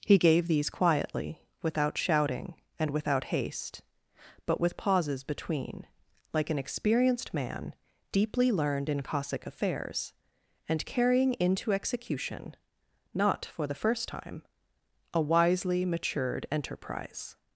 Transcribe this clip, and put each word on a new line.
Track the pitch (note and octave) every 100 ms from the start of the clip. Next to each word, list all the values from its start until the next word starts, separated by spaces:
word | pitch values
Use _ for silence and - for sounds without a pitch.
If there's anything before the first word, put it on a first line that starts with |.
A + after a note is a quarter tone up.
He | - G3+
gave | E3+ E3 E3+
these | D3+ C#3+
quietly, | - F3 D3+ D3+ - D3+ D#3 _ _
without | E3 D#3+ D3 -
shouting | - D#3 D3 B2+ - - _ _
and | D#3
without | C#3+ D3 C3+
haste, | - D3 G#2+ - - - _ _ _ _ - -
but | - D#3+
with | F3 -
pauses | G#3 F#3+ D3 C3+
between, | - D3 - D3+ - - - _ _ _ _
like | D#3 D3+
an | D3
experienced | C3+ - G#3 A#3 B3+ A#3+ -
man | D#3 B2 - - - _ _ _
deeply | F#3+ G#3+ - B3+
learned | F#3+ D3 C#3 C#3+
in | C#3+
Cossack | - D3 C#3 -
affairs, | - - G3 C#3 - - - _ _ _ _ _ -
and | D#3+
carrying | - - B3 B3+ C4
into | B3 F3+ F#3+ -
execution, | G3 - - - C3+ - - - - _ _ _ _ _
not | F3 G3+ -
for | - - D3
the |
first | - G#3+ A#3+ -
time, | - - - _ _ _ _ _ _ _
a | E3
wisely | D3+ E3 E3+ F3+ F#3 F3+
matured | F#3 E3+ - - B2+ A#2+ -
enterprise. | D#3 - - - G#1+ - - - - _